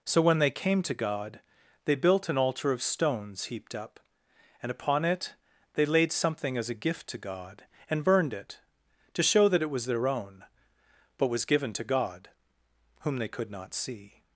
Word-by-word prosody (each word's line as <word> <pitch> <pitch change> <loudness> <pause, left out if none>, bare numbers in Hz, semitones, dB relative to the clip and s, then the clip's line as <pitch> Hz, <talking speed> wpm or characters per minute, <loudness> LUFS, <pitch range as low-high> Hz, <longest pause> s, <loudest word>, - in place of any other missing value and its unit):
So 165 - +5
when 165 -1 +5
they 145 -2 +5
came 190 0 +1
to 150 - -2
God, 105 -2 -4 0.5
they 145 - +4
built 180 +6 +3
an 155 - 0
altar 130 +1 +1
of 125 -2 -2
stones 105 - -1
heaped - - -9
up, - - -10 0.6
and - - -4
upon 145 +2 0
it, 180 +2 -1 0.4
they 150 - +4
laid 160 +2 +4
something 155 -6 0
as 115 0 -3
a 120 - -3
gift 165 +10 -3
to 120 - -6
God, 95 -1 -11 0.3
and 155 -1 -1
burned 185 -8 +5
it, 100 - -11 0.5
to - - +1
show 210 -1 +7
that 180 -4 +3
it 155 - -1
was 130 -4 -3
their 125 0 0
own, 100 -8 -4 0.7
but 135 - +3
was 120 -2 -1
given 140 -6 +1
to 110 - -3
God, 120 -9 -2 0.7
whom 145 -3 -2
they 115 -3 -2
could 115 0 -7
not 95 -2 -11
see. 105 -6 -6
135 Hz, 190 wpm, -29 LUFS, 110-160 Hz, 0.7 s, show